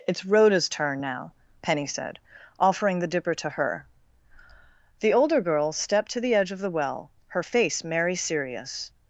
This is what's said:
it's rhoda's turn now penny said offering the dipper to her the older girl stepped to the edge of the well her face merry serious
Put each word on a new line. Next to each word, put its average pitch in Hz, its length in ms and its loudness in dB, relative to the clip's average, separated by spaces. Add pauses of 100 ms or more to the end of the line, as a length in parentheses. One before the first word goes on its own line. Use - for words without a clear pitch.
it's 185 180 -4
rhoda's 202 420 6
turn 139 360 -4
now 135 320 -8 (280)
penny 147 280 -2
said - 320 -8 (400)
offering 190 400 2
the 170 80 -2
dipper 170 260 -2
to 151 160 -4
her 139 380 -4 (1120)
the 214 120 4
older 294 280 4
girl 156 320 0
stepped 208 400 -2
to 247 80 -4
the 226 160 2
edge 196 160 2
of 185 80 -10
the 196 100 -4
well 139 400 -4 (180)
her 175 140 -4
face 185 420 0
merry 170 340 -2
serious 135 760 -6 (180)